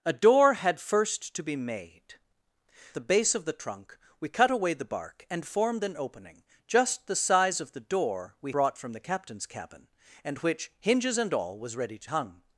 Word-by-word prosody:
A 165 - 0
door 270 - +8
had 180 -4 0
first 215 +1 0
to 175 - -5
be 155 -2 -4
made, 105 - -9 0.8
the - - -6
base 210 - +4
of 225 - -5
the 155 - -3
trunk 100 -9 -12 0.2
we 155 - -6
cut 250 - +5
away 185 -9 +1
the 140 -3 -8
bark - - -10
and 170 -3 -6
formed 225 +2 -1
an 195 -2 -6
opening 100 - -11 0.2
just 250 +1 +3
the 195 - -3
size 185 -1 +4
of 160 - -10
the - - -12
door 100 - -3
we 140 - -7
brought 140 0 +1
from 125 -3 -10
the 110 - -12
captain's 120 - -6
cabin, - - -15 0.4
and 145 -2 -6
which, 165 +2 -2
hinges 245 +3 +2
and 230 -4 0
all, 95 +4 -3
was 120 +1 -9
ready 115 -4 -6
to - - -17
hung. 115 - -5
165 Hz, 200 wpm, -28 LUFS, -, 0.8 s, door